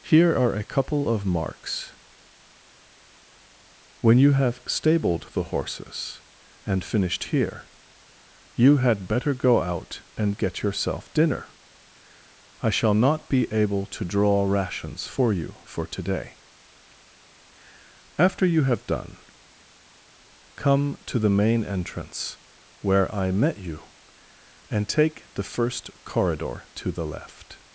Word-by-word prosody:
Here 165 0 +6
are 125 -2 +3
a 105 +1 -3
couple 140 +4 -1
of 110 -3 0
marks. 85 -4 -3 2.1
When 115 +1 +7
you 140 +2 +8
have 125 -3 +1
stabled 155 - +1
the - - -1
horses - - -6 0.4
and 95 -2 -1
finished 95 -6 -1
here, - - -2 0.8
you 135 +5 +7
had 115 -8 +1
better 135 +6 0
go 125 -1 +4
out 90 -1 -5 0.2
and 105 -2 -1
get - - -2
yourself - - -2
dinner. - - +1 1.1
I - - +2
shall 110 -2 +3
not 135 +9 +3
be 125 -5 +1
able 100 -2 +1
to 105 - -6
draw 100 +1 +3
rations 95 -2 -2
for 120 -5 +1
you 85 -5 -5
for - - -6
today. - - -5 1.8
"After 185 +3 +4
you 165 -4 +3
have 125 -5 0
done, - - -5 1.4
come 140 0 +2
to 120 - -1
the 105 -2 +3
main 110 +2 +3
entrance 95 -4 -6 0.4
where 95 -1 +3
I 95 -2 -1
met 110 - +1
you 85 -6 -10 0.8
and 105 -1 -2
take 155 0 +1
the 100 - -3
first 120 +4 -3
corridor - - -2
to - - -4
the - - -5
left. - - -12
110 Hz, 125 wpm, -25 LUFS, 100-135 Hz, 2.1 s, you